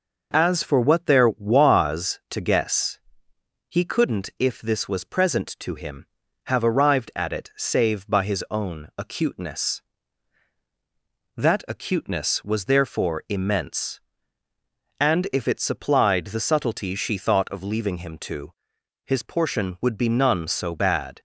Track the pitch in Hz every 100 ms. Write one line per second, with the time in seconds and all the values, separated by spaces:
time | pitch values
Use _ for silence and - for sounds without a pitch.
0 | _ _ _ 151 175 175 - 135 120 170
1 | - 135 120 101 101 123 147 101 76 80
2 | 90 - _ 110 90 92 - - - -
3 | _ - _ _ _ _ _ 175 180 -
4 | 220 107 95 _ 127 - 113 110 - 92
5 | - - 185 123 85 - - 76 76 69
6 | - _ _ _ - 127 117 117 143 139
7 | 113 - 85 78 - - - 143 113 104
8 | 98 101 98 95 - 107 98 80 76 -
9 | 104 - 160 - 85 76 - - _ _
10 | _ _ _ _ _ _ _ _ _ _
11 | _ _ _ - 139 202 - - - 180
12 | - 87 - - 101 107 98 135 139 -
13 | 90 80 - 98 95 101 71 - - -
14 | _ _ _ _ _ _ _ _ _ _
15 | 147 170 175 135 127 - - 127 - 139
16 | 110 92 87 110 - 151 123 - 95 98
17 | - 101 - 101 - 92 95 110 104 87
18 | 87 78 - 76 71 _ _ _ _ _
19 | - 131 - - 160 - 95 90 123 104
20 | 120 117 135 95 80 - 87 82 95 82
21 | 67 -